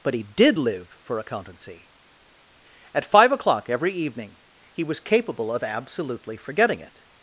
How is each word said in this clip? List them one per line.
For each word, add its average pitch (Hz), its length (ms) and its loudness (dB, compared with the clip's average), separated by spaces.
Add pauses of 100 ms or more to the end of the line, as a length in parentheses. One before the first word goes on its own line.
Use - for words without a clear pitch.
But 139 100 -2
he 113 100 -4
did 190 360 4
live 104 440 -4
for 113 180 -6
accountancy. 92 680 -12 (1040)
At 147 120 0
five 226 260 8
o'clock 160 380 0
every 143 240 0
evening 120 440 -6 (360)
he 170 100 -4
was 165 160 -2
capable 165 520 0
of 120 120 -2
absolutely 117 760 -6
forgetting 160 420 0
it. - 260 -20 (180)